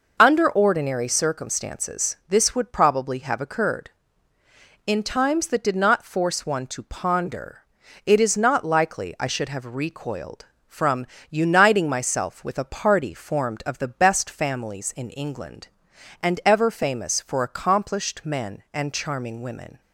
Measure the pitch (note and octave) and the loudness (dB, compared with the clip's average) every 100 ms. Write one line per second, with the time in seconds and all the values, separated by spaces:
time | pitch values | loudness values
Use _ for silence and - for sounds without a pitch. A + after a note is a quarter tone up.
0 | _ - A#3 D#4 E4 - G3+ E3 C#3+ B2+ | _ 6 6 8 4 4 4 2 0 -2
1 | B2 - D#3 D#3+ A#2 - A2 - - - | -2 0 0 -2 -6 -6 -6 -8 -8 -4
2 | - - _ G3+ - B3 A3 - D#3 C3+ | -6 -6 _ 2 2 -2 -4 4 4 4
3 | C3 B2+ C#3+ B2 C#3 - G3 - - _ | -4 -6 -4 -4 -4 -2 -2 -2 -10 _
4 | _ _ _ _ _ _ - _ - G#3 | _ _ _ _ _ _ -20 _ -2 -2
5 | G#3+ B3+ C4+ D#4+ - A#3 G#3 F#3+ G3 A#3+ | -2 0 2 0 0 0 0 2 2 2
6 | - F#3+ F3 - - C3+ B2+ - - - | 0 -2 -2 -2 -4 -6 -6 -12 -12 -6
7 | F3+ F3+ F3 - A1+ - _ _ - - | 0 0 -2 -8 -12 -18 _ _ -20 -10
8 | - G#3 A3 G#3 A#3 C#4 D#3+ D#3+ D#3+ - | 4 4 4 2 2 2 2 2 0 -4
9 | F#2 - C3 - C#3 C#3+ B2 B2+ D#3 - | -10 -6 -6 -4 -6 -8 -8 -6 -6 -6
10 | A#2+ F#2+ C2+ - - _ _ - D3+ B2+ | -8 -8 -6 -8 -8 _ _ 0 0 0
11 | B2+ - - D#3 E3 F3+ G#3 G3+ D#3 B2+ | -6 -18 -8 0 4 6 6 4 0 -2
12 | B2+ - F#2 - - C3+ C3 - G#3+ G3 | -2 -4 -4 -6 -8 -6 -8 -2 2 2
13 | B2 E2 - D3+ B2 A2 - C3 B2+ - | 0 -10 -6 -4 -2 -6 -8 -6 -8 4
14 | F#3 F#3+ - - D3 C3 A2+ G2 - - | 4 4 -6 -4 -4 -2 -6 -8 -10 -10
15 | A#2+ - D3 A#2+ E2 B1 - _ _ _ | -10 -8 -8 -8 -12 -14 -20 _ _ _
16 | - - F3 F3 G3+ G#3 A3+ - D3 B2 | -20 -6 -2 2 4 6 4 0 -4 -4
17 | G2 - - C3+ B2 - - G3+ G3 G3+ | -4 -6 -2 -2 -2 -2 2 2 0 -6
18 | - - D#3 C#3+ G#2 G2 _ D3 C#3+ - | -6 -8 -6 -6 -6 -10 _ -6 -4 -6
19 | - C3+ A#2+ A2+ B2 A2 E2+ - _ | -6 -6 -6 -8 -10 -12 -16 -20 _